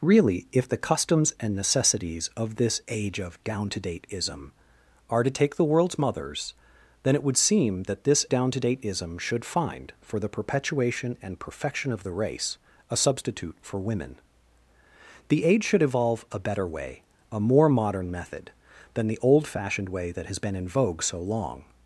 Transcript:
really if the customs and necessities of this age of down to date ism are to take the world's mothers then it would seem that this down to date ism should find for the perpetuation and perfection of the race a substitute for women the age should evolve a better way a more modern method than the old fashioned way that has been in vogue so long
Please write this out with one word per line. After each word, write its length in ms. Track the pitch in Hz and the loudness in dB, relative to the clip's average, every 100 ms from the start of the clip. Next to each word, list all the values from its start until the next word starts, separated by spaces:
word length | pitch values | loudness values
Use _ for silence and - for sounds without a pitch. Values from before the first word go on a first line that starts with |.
really 460 | 156 220 131 90 - | 8 6 6 2 0
if 160 | 127 - | 0 0
the 140 | 113 | -4
customs 540 | - 156 - 165 151 - | 0 0 4 4 2 0
and 160 | 110 | -4
necessities 760 | 98 101 135 - - 85 82 - | -2 0 2 2 0 -4 -6 -8
of 200 | - 113 | -6 -6
this 260 | 110 120 - - | 0 0 0 -6
age 320 | 113 104 90 | -4 -4 -6
of 220 | 90 - | -10 -8
down 260 | - 107 104 | -6 -4 -4
to 100 | - | -4
date 280 | 92 82 - | -6 -8 -10
ism 420 | 95 - 73 69 _ _ _ _ _ - | -6 -6 -8 -16 _ _ _ _ _ -2
are 100 | 117 | 0
to 80 | 127 | 0
take 280 | 135 147 - | 2 0 2
the 120 | 156 | 2
world's 300 | 160 175 - | 4 2 0
mothers 560 | 139 - 69 73 - - _ _ _ _ | -2 -2 -8 -8 -10 -14 _ _ _ _
then 100 | 135 | 0
it 80 | 143 | 2
would 160 | 139 123 | 2 2
seem 460 | - 214 120 92 | 4 4 2 -2
that 200 | 95 101 | -6 -2
this 220 | - 143 - | 2 2 2
down 200 | 127 127 | 2 2
to 100 | 127 | 0
date 180 | 123 131 | -2 -2
ism 360 | 107 90 85 87 | -4 -6 -8 -8
should 260 | - 120 | -4 -4
find 480 | - 175 143 - 127 - | -2 -2 -2 -6 -16 -20
for 200 | - 107 | -8 -6
the 100 | 104 | -4
perpetuation 880 | - 101 139 - 143 123 - 123 123 | -6 -4 -4 -2 0 0 -2 -6 -8
and 180 | 98 90 | -10 -12
perfection 540 | - - 143 - 139 | -12 -6 -6 -4 -6
of 100 | 110 | -6
the 100 | 95 | -6
race 440 | 90 101 62 - - _ _ _ | -4 -4 -4 -8 -8 _ _ _
a 60 | - | 0
substitute 640 | 147 127 - 107 85 - | 2 2 -6 -8 -10 -12
for 180 | - 101 | -8 -6
women 400 | 95 104 65 64 _ _ _ _ _ _ _ _ - - _ | -2 -4 -6 -14 _ _ _ _ _ _ _ _ -20 -20 _
the 160 | 151 | 2
age 200 | 156 220 | 4 4
should 180 | - 202 | 4 2
evolve 420 | 147 123 117 113 - | 4 2 2 0 -4
a 80 | 107 | -6
better 260 | 107 101 90 | -4 -2 -4
way 360 | 78 67 - _ _ _ | -4 -8 -12 _ _ _
a 100 | 110 | -2
more 280 | 107 135 156 | 6 8 8
modern 420 | 127 107 95 90 | 6 2 -2 -4
method 420 | 87 85 78 - _ _ - - | -8 -8 -12 -14 _ _ -20 -8
than 140 | - 110 | -4 -2
the 120 | 110 | 0
old 260 | 123 147 147 | 6 6 4
fashioned 440 | - 98 - 95 | -6 -4 -4 -6
way 220 | 92 87 | -4 -6
that 160 | 87 85 | -6 -6
has 100 | 92 | -4
been 180 | 104 95 | -4 -4
in 140 | 90 | -2
vogue 320 | 135 117 82 | 0 0 0
so 180 | - 87 | -4 -4
long 460 | 92 110 80 65 - _ | -4 -4 -4 -8 -18 _